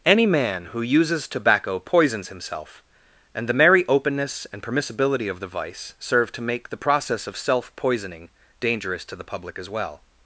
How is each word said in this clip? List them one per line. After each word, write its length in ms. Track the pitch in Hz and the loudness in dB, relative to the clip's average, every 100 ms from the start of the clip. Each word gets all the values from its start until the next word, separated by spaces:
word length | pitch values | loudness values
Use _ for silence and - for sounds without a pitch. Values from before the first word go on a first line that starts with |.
Any 200 | 160 208 | 4 4
man 400 | 226 160 117 90 | 6 4 0 -4
who 160 | 90 113 | -6 -6
uses 460 | 117 147 160 160 - | 2 4 4 -2 -4
tobacco 500 | 127 110 104 - 95 | 0 4 4 2 -4
poisons 520 | - 175 151 110 92 | 2 4 4 2 -8
himself, 540 | 95 - 80 76 - _ _ _ _ _ | -12 -8 -8 -10 -20 _ _ _ _ _
and 120 | - 113 | -6 -2
the 60 | |
merry 320 | 123 160 185 - | 6 8 8 6
openness 600 | 135 139 139 139 - - | 2 2 -2 -4 -8 -12
and 120 | 104 | -10
permissibility 680 | 117 127 - 113 139 131 104 | -4 -4 -4 -2 0 0 -2
of 100 | 90 | -6
the 80 | 95 | -8
vice 460 | 85 80 - - _ | -6 -8 -12 -18 _
serve 320 | - 123 113 | 0 2 2
to 100 | - | -4
make 280 | 117 120 - | -4 -6 -8
the 80 | 113 | -4
process 500 | 147 143 - 113 - | 0 0 0 -6 -6
of 100 | - | -6
self 380 | - 127 123 | 0 0 -2
poisoning 540 | - 131 120 98 82 85 _ _ _ | -4 -2 -2 -6 -14 -20 _ _ _
dangerous 460 | 117 117 95 90 | -2 -2 -4 -6
to 100 | - | -8
the 80 | 92 | -14
public 360 | 90 95 87 90 | -10 -10 -10 -12
as 100 | 90 | -8
well. 320 | 107 87 73 _ _ | -6 -6 -10 _ _